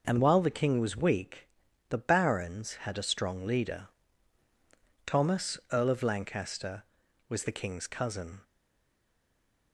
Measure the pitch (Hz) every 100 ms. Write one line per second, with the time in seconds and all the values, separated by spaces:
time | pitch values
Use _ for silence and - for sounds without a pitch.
0 | - 120 135 180 165 - 147 123 110 98
1 | 170 101 95 - - _ _ _ _ 120
2 | - 175 170 101 87 95 110 - - 101
3 | - - 95 92 92 123 104 87 92 _
4 | _ _ _ _ _ _ _ _ _ _
5 | - 143 151 185 - - _ 123 123 127
6 | 120 101 95 107 92 - 95 101 _ _
7 | _ _ _ 110 - - 101 90 - -
8 | 120 98 82 95 _ _ _ _ _ _
9 | _ _ _ _ _ _ _